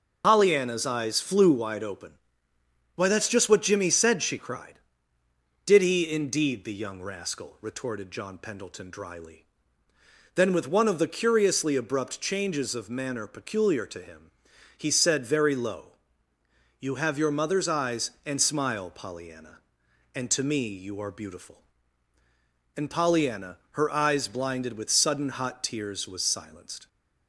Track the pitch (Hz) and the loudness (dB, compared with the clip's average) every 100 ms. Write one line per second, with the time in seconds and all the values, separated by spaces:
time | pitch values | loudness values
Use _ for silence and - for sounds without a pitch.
0 | _ _ 190 214 196 147 123 113 131 123 | _ _ 4 6 6 4 0 -4 -2 -2
1 | 113 - - 196 185 127 110 107 104 92 | -2 -2 0 6 6 6 0 -4 -6 -8
2 | 82 - _ _ _ _ _ _ _ - | -14 -20 _ _ _ _ _ _ _ 0
3 | 190 208 - 240 - 208 190 202 185 - | 2 4 4 2 6 4 6 2 4 4
4 | 226 196 - 123 - 123 - - _ _ | 4 2 -2 -6 -8 -12 -14 -20 _ _
5 | _ _ _ _ _ _ - 202 180 180 | _ _ _ _ _ _ 6 6 8 2
6 | 160 156 143 139 147 113 110 101 104 95 | 0 -2 -2 0 0 0 -6 -8 -8 -8
7 | 92 92 87 - 87 - 110 - 127 104 | -10 -8 -8 -10 -12 -12 -12 -8 -6 -6
8 | 95 117 98 95 - 98 95 - 92 95 | -8 -10 -10 -12 -14 -12 -14 -14 -14 -12
9 | 92 87 82 82 _ _ _ _ _ _ | -12 -12 -16 -20 _ _ _ _ _ _
10 | _ _ _ - 190 180 135 190 220 165 | _ _ _ 2 4 4 2 2 4 2
11 | 160 - 226 226 196 - 156 135 110 135 | 0 2 2 4 4 2 0 0 0 -4
12 | 127 - - 196 202 147 123 120 104 123 | -4 -6 -4 -2 -2 -2 -4 -6 -6 -6
13 | 131 123 107 - - 214 214 139 98 - | -6 -6 -10 -14 -6 0 2 2 -2 -12
14 | 87 80 80 _ _ - - _ 151 - | -14 -20 -20 _ _ -20 -20 _ 0 4
15 | 175 151 117 151 151 135 117 87 - _ | 4 2 2 2 4 2 -2 -6 -14 _
16 | _ _ _ _ _ _ _ _ 135 131 | _ _ _ _ _ _ _ _ -6 -2
17 | 160 143 156 147 156 190 165 156 127 117 | -2 0 0 0 0 0 0 0 -2 -4
18 | - _ 151 139 - 147 135 110 90 - | -6 _ -6 0 0 0 -2 -2 -8 -12
19 | 98 85 85 80 78 - _ _ _ _ | -12 -12 -14 -16 -20 -20 _ _ _ _
20 | _ 139 123 - 135 147 113 98 95 101 | _ -8 -6 -4 -2 -2 -4 -8 -10 -10
21 | 104 95 101 90 - - _ _ _ _ | -10 -10 -12 -12 -18 -20 _ _ _ _
22 | _ _ _ _ _ _ _ - 147 165 | _ _ _ _ _ _ _ -8 -4 2
23 | 170 170 143 104 92 92 _ - 147 147 | 4 4 2 -4 -12 -16 _ -2 0 2
24 | 147 143 131 123 131 127 123 110 110 - | 2 2 -2 -4 -4 -4 -6 -6 0 2
25 | 156 143 139 127 127 - - 113 104 95 | 2 0 -4 -4 -6 -6 -8 -6 -6 -8
26 | - 92 - - - - - - - _ | -10 -4 -4 -4 -8 -20 -16 -18 -18 _
27 | _ _ | _ _